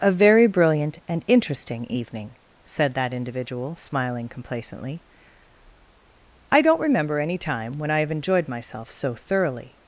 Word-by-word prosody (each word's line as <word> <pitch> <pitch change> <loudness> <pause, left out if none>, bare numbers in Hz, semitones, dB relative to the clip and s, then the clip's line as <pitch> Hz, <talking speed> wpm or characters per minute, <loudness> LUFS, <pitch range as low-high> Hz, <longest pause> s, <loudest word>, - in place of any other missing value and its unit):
"A 200 - +5
very 210 +5 +7
brilliant 160 -6 +2
and 170 -1 -4
interesting 145 - +2
evening!" 115 -1 -8 0.3
said 145 -4 +1
that 130 -1 -2
individual, 125 +3 -7
smiling 125 -7 -3
complacently. 125 +5 -8 1.5
"I 285 - +8
don't 320 +1 +4
remember 150 - 0
any 165 +5 -2
time 130 -6 -5
when 150 0 -4
I 155 - +2
have 155 0 -1
enjoyed 170 +3 0
myself 120 -2 -4
so 135 -3 -2
thoroughly." 140 - -3
150 Hz, 140 wpm, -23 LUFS, 125-170 Hz, 1.5 s, I